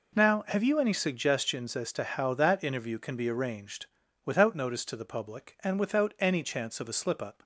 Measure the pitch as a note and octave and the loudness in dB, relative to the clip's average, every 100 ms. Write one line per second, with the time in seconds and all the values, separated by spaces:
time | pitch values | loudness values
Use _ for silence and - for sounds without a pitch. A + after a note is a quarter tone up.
0 | _ G#3+ G#3+ G#3+ - G3+ B3 D4+ B3 F#3 | _ 4 4 4 0 0 2 4 2 0
1 | D#3 B2 C#3+ C#3 - C3+ A#2+ C3 A#2 - | -2 0 2 2 0 -4 -4 -6 -4 -4
2 | A#2 - C3 B2+ D#3 F#3+ D3 C3 A#2 A2+ | -4 -2 -2 2 4 4 0 -4 -4 -6
3 | - B2 A#2+ A#2 B2+ G#2+ G2+ - - _ | -6 -4 -2 -2 -4 -6 -12 -16 -16 _
4 | _ _ - D3 G#3+ F#3 B2+ A#2+ - A2+ | _ _ -2 4 4 4 -4 -4 -6 -8
5 | A2+ A#2+ G#2+ A2 - _ G3 G3 G3 G#3+ | -6 -8 -8 -12 -16 _ -2 0 2 2
6 | G#3 - F#3 F3+ C#3+ C3+ A2+ - A2+ - | 2 2 2 2 0 -4 -6 -6 -6 -2
7 | F3+ E3+ G2+ - | -2 -2 -6 -12